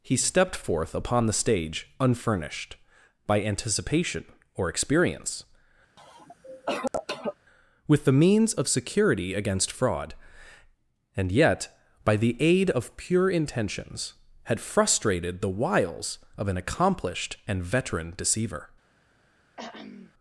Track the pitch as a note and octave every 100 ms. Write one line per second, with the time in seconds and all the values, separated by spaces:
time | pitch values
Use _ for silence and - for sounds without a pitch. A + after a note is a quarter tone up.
0 | - B2 - F#3 F#3 - - E2 E2 F2+
1 | - A#2+ A2 - - G2+ D#2+ E2 - _
2 | C3 A#2+ - G2+ D2 - - - _ _
3 | _ _ - G#2 G#2 G2 A2+ - - D3+
4 | E3+ - - - _ - F2 - - D3
5 | D3 C#2 - - - _ _ _ _ -
6 | - - - - - - - - - -
7 | - - G#3 - _ _ _ _ - D3
8 | - C3+ F3 G#3+ A3 - C#3 C3 - -
9 | G#3 G2+ F2+ F#2 G#2 F#2+ - - B2+ D#2+
10 | D2+ - - - - - _ _ _ _
11 | _ - F#2 G#2 D3+ F#2 - _ _ _
12 | - G#2+ A#2 A#2+ D#3 F#3 F#3 B2+ - -
13 | - F3+ F#3+ F3 D3 - G#2 - - -
14 | - - _ - - A#2 - - G#3+ -
15 | A2+ F2+ E2+ F#2 G2+ F#2 D3+ G3 F#2 A#1
16 | - - - - G2+ F2+ - - F#3 F3+
17 | F#2 E2+ - - - F#2+ F2 B2 - F2
18 | E2 E2 F2 A2 A2 D#2 - _ _ _
19 | _ _ _ _ _ - A3+ - - G3+
20 | F#3 _